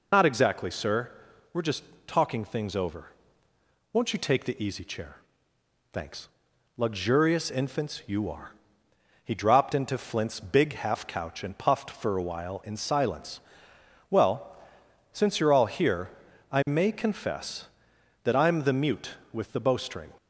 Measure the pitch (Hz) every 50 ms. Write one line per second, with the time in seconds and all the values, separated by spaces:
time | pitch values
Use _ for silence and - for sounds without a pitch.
0 | _ _ 196 196 185 156 127 107 131 104 95 - - 104 - - - 107 104 117
1 | 123 123 - - - - - - _ _ - 170 170 151 135 - - - - _
2 | _ - - 170 156 - - 113 104 - - 117 107 101 95 101 92 85 78 82
3 | - - _ _ _ _ _ _ _ _ _ _ _ _ _ _ _ _ - 226
4 | 247 - - 180 - - 139 127 - - 190 - 107 101 95 - 87 - - -
5 | 82 73 - - _ _ _ _ _ _ _ _ _ _ _ _ _ _ - 92
6 | 78 71 - - - _ _ _ _ _ _ _ _ _ _ - 120 117 107 95
7 | 90 110 127 147 156 160 170 165 156 - - 131 135 135 - - 147 147 - -
8 | - - 98 104 107 87 76 78 - - - _ _ _ _ _ _ _ _ _
9 | _ _ _ _ _ - 113 92 98 107 120 135 - - - 139 131 - 135 120
10 | - - - 113 107 110 - - - 92 - 139 156 151 120 - - 107 110 -
11 | - - - 92 82 82 - - - 92 101 - - 139 139 - - - - -
12 | - 110 98 95 87 87 85 85 87 90 98 - - 107 107 107 - - 147 143
13 | 139 107 82 73 - - - - _ _ - - - - - - _ _ _ _
14 | _ _ 190 190 127 95 107 135 - - - - - - - - _ _ _ _
15 | _ _ _ - 214 202 - - 160 151 143 135 117 104 - - 180 123 92 85
16 | 90 - - - - - - _ _ _ 135 135 139 143 143 160 185 214 214 -
17 | - 220 202 - - 95 76 - - - - - - - _ _ _ _ _ _
18 | _ _ _ _ _ 123 113 131 151 170 175 160 135 139 131 135 143 151 107 -
19 | - - - - - _ - 113 104 - - 127 110 135 127 113 - - - 92
20 | 78 69 69 - _